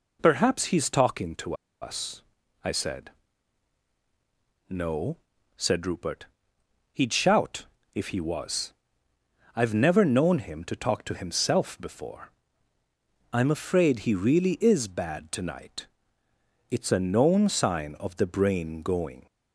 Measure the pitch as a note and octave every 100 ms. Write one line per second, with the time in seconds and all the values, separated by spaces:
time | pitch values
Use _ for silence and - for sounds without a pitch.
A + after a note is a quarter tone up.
0 | _ _ E3+ C3+ A#3+ C4 - E3+ - -
1 | B2+ - F2 D#2 F2+ D#2 _ _ A#1 -
2 | - - _ _ _ _ F#2 - D#2 C2+
3 | - _ _ _ _ _ _ _ _ _
4 | _ _ _ _ _ _ _ F#2 E2+ D#2
5 | G2+ E3 _ _ _ _ - F2 F2 E2+
6 | E2 C#2+ - _ _ _ _ _ _ -
7 | C3 - F3+ G3+ - - - _ _ G#2+
8 | - G2 D#2+ D#2+ - - - _ _ _
9 | _ _ _ _ _ - A#2+ G#2+ C#3+ F#3
10 | F3+ A#2+ E3 E3+ G2+ D#2 E2+ - - G#2
11 | - F2 F2+ - - F3 - - D#2+ -
12 | B1 - - _ _ _ _ _ _ _
13 | _ _ _ A#2+ C3 D3+ - F#3 E3 A2+
14 | A#2 G2 G#2 E3 F#3 E3 A3+ F#3 G#2+ F2+
15 | E2+ D2+ - - F2 C2 B1+ - - _
16 | _ _ _ _ _ _ _ A#2+ - G2+
17 | F#2 G#2 D3+ G3 G#3 - A2 E2+ D2+ D2
18 | G2+ - F#2+ G2 G2+ F#2 D#2+ D#2+ D#2+ F2+
19 | D#2 B1+ - _ _